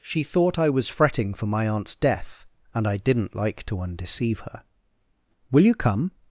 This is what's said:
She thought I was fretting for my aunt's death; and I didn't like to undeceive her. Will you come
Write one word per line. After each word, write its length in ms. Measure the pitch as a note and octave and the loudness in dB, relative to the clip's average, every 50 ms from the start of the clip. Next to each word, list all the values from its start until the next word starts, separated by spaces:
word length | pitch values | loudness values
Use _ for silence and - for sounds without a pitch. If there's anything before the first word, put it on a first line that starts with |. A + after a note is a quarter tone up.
She 220 | _ - - E3 C#3+ | _ -4 -4 -4 -4
thought 340 | - - F3+ F3 F3+ F3 | 0 0 2 2 2 2
I 120 | E3+ D#3+ D3+ | 2 0 2
was 200 | C3+ C3+ - - | 2 4 2 2
fretting 460 | - - F3 - - - G#2+ G2 G2 | 4 4 2 2 2 -2 -2 -4 -4
for 100 | - A2 | -4 -4
my 240 | G#2 G#2 G#2+ A2 G#2+ | -2 -2 0 0 0
aunt's 260 | G#2+ G#2+ G2 - - | -2 -2 -2 -4 -2
death; 520 | _ - C#3 G#2+ F#2+ - - - - - - _ _ _ - - | _ 0 0 0 0 -6 -12 -14 -20 -20 -20 _ _ _ -6 -4
and 140 | A#2 G#2+ | -2 -2
I 100 | G#2+ G2+ | -2 -2
didn't 380 | G2 - C3+ C3 A#2+ G2+ - - | 0 0 0 2 2 0 -4 -4
like 280 | G#2 G#2 A2 - - - | -4 -4 -4 -4 -6 -8
to 120 | - G#2+ F#2 | -8 -6 -6
undeceive 600 | F2+ F2+ F2 E2+ F#2 - - - B2 A2+ A2 - | -6 -8 -8 -4 0 0 0 2 2 -2 -2 -4
her. 240 | - - - - _ _ _ _ _ _ _ _ _ _ _ _ _ _ _ _ _ _ | -8 -16 -16 -16 _ _ _ _ _ _ _ _ _ _ _ _ _ _ _ _ _ _
Will 120 | A#2+ C#3+ F#3 | 4 6 6
you 120 | A#3 A#3+ | 6 4
come 360 | - - A#2 G2 G#2 E3 F#3 _ _ _ _ | 2 0 0 2 2 -2 -4 _ _ _ _